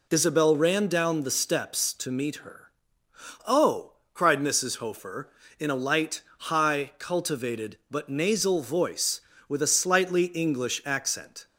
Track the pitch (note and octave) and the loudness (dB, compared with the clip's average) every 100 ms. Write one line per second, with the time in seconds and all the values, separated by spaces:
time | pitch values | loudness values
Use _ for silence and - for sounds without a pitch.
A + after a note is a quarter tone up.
0 | _ D#3+ E3 D3+ D#3 D3+ E3 G3 G#3 E3+ | _ 2 4 4 4 6 4 2 0 0
1 | E3 D#3+ C3 - - D#3 A2 - - - | 0 0 -2 -4 0 -2 -2 -4 -4 -4
2 | C3 B2+ D3 - - - - _ _ _ | -6 -4 -4 -8 -16 -20 -20 _ _ _
3 | _ - - - - C4+ C4+ G#2 - _ | _ -20 -20 -16 0 4 4 2 -10 _
4 | _ - E3+ C#3+ C#3+ - B2+ - A#2 G2+ | _ 2 4 4 2 -2 -4 -6 -8 -8
5 | G2 G2 - _ - _ D3+ C3+ C3+ D#3 | -10 -12 -12 _ -20 _ -4 -2 2 0
6 | D#3 - _ _ - D#3+ D#3 D3 C#3 _ | 0 -6 _ _ -2 2 2 0 -4 _
7 | - F3 F3 C#3 B2 A2+ A2 - _ C#3+ | -4 -2 -2 -4 -4 -4 -8 -12 _ -8
8 | C#3+ C#3 F3+ A3 G3 F3 A#2+ E3 C3+ E2 | -4 -2 0 2 2 0 0 0 0 -2
9 | - - _ - _ C#3+ C#3+ - F#3 F#3 | -4 -4 _ -20 _ -2 2 0 4 2
10 | F3+ F3+ F3 E3 E3 B2+ B2 - C#3+ C#3 | 2 0 0 0 0 0 -2 -4 -4 -4
11 | - - D2+ - - | -4 -6 -10 -20 -20